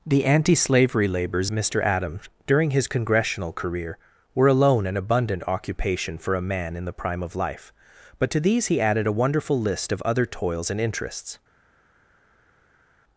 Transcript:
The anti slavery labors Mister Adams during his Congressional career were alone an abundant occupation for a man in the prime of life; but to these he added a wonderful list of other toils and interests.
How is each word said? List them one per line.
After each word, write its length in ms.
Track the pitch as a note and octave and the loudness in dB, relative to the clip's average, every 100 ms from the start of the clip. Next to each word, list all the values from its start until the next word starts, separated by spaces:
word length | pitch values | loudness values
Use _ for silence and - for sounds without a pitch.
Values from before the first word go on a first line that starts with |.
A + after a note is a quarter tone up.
The 220 | - C#3 | 2 2
anti 300 | C3 D3+ D#3 | 4 4 4
slavery 520 | F3 - B2+ B2+ A#2 G2+ | 2 4 4 4 2 0
labors 440 | F2+ F2+ F2+ F#2+ | 0 -2 -2 -2
Mister 320 | G#2+ G2+ A2 | -2 -2 0
Adams 480 | G2+ F#2 F2 E2+ - _ - | 0 0 -2 -8 -14 _ 0
during 240 | C#3 D#3+ | 2 4
his 160 | C3+ B2+ | 0 0
Congressional 680 | B2 A2 A2 A2 - E2+ | -2 2 2 2 -4 -6
career 460 | - F2+ F2 E2+ E2 _ _ _ - | -4 -4 -4 -6 -12 _ _ _ 2
were 100 | C3+ | 4
alone 400 | C3 C#3 B2 F#2+ | 6 6 4 0
an 100 | G2 | -4
abundant 460 | G2+ A#2+ A2+ F#2 F2 | 0 0 0 -2 -2
occupation 680 | F#2 - F2+ G#2 F2+ - D#2+ | -4 -4 -2 -2 -2 -4 -6
for 200 | - F#2 | -2 -2
a 60 | |
man 340 | F#2 F#2+ E2 E2+ | 0 -4 -4 -6
in 100 | F2+ | -8
the 60 | |
prime 320 | - F#2 F2 | -6 -6 -4
of 100 | F2 | -6
life; 400 | F#2 E2+ C#2 - _ _ - - - | -4 -4 -6 -18 _ _ -20 -20 -4
but 100 | C3 | -2
to 80 | D#3 | 2
these 260 | E3+ A#3 - | 2 0 0
he 160 | D3+ | 0
added 240 | A2 G#2+ G#2+ | 2 2 0
a 120 | G#2 | 0
wonderful 400 | C3 D3+ - C3+ | 0 0 0 0
list 320 | G#2+ F2+ - | 0 -4 -4
of 120 | G2+ | -4
other 240 | - A#2 A#2+ | -2 0 -2
toils 420 | - F#2 E2+ E2+ | -2 -4 -2 -4
and 100 | G2+ | -2
interests. 600 | A2+ - C2 - - - _ _ _ _ _ _ _ _ _ _ _ _ _ _ _ _ _ | -2 -4 -8 -10 -14 -18 _ _ _ _ _ _ _ _ _ _ _ _ _ _ _ _ _